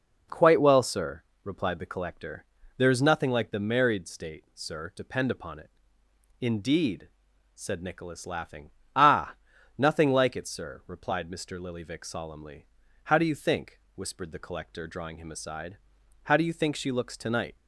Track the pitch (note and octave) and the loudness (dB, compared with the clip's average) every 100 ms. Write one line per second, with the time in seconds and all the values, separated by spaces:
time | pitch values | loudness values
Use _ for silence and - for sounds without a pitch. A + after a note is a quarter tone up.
0 | _ _ _ - E3 D#3 C#3+ C3+ B2 G#2+ | _ _ _ 4 6 8 8 6 4 -4
1 | D2+ E2 _ _ G2+ F2+ F#2+ E2+ F2+ F#2+ | -4 -8 _ _ -12 -4 -4 -4 -8 -8
2 | F2 - D#2+ D2+ _ _ - - C3 B2 | -8 -8 -14 -14 _ _ -20 2 4 6
3 | D3 C#3+ C3+ B2 A2 G#2+ G#2 A#2+ B2+ G#2 | 4 4 2 0 -2 -4 0 2 2 2
4 | E2 - E2 D#2 _ - - D#2+ E2 - | -6 -12 -12 -12 _ -16 -12 -10 -10 -12
5 | G2 C3 C3 G#2 E2 D#2 - _ _ _ | -6 -2 -2 -4 -8 -14 -18 _ _ _
6 | _ _ _ _ B2 A2 G#2+ D#3+ C#3+ F2 | _ _ _ _ -2 -2 0 2 0 -4
7 | - _ _ _ _ - - F#2 F2+ - | -14 _ _ _ _ -14 -8 -6 -8 -10
8 | F2+ E2+ F#2+ E2+ D#2+ D#2 D2 _ _ C3 | -14 -12 -10 -8 -8 -14 -18 _ _ 6
9 | D3 A#2 D#2 - _ _ _ - C#3+ D3+ | 6 6 0 -14 _ _ _ 2 2 6
10 | D3 C3 B2+ G2 - - E2 - - F2 | 4 6 2 0 -10 -10 -10 -12 -16 -12
11 | - F#2 E2 F2+ - F2+ F2+ E2+ E2 D#2+ | -6 -4 -6 -12 -12 -10 -10 -12 -12 -14
12 | - F2 D#2+ D2+ D2+ D2 _ _ _ _ | -10 -10 -10 -12 -14 -18 _ _ _ _
13 | - D#3 E3 C#3+ - A2+ - _ _ - | 0 2 2 -2 -2 -2 -4 _ _ -12
14 | F#2+ - F2 - - E2+ D#2 - E2 F2+ | -12 -10 -12 -12 -8 -10 -8 -12 -10 -10
15 | E2 D#2+ E2 D2+ D#2+ D#2 E2 G#2 _ _ | -12 -12 -14 -12 -10 -10 -12 -16 _ _
16 | _ _ - D3+ E3 E3 D#3 D3 C#3 B2 | _ _ 2 2 2 0 -2 -2 -2 -4
17 | A#2+ - A2+ A#2 E2 _ | -4 -6 -2 -2 -2 _